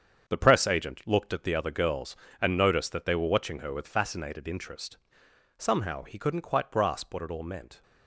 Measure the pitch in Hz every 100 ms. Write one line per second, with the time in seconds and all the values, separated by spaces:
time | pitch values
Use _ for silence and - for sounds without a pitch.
0 | _ _ _ 87 127 127 104 87 78 67
1 | - 104 - 90 - 80 78 78 85 69
2 | 62 - - - 101 90 98 82 - 87
3 | - 87 82 101 - 76 73 71 - 107
4 | 101 90 73 76 76 92 - - - -
5 | _ _ _ _ _ _ - 214 95 71
6 | - 101 147 165 - - - 110 98 71
7 | - - 80 80 82 92 60 - _ _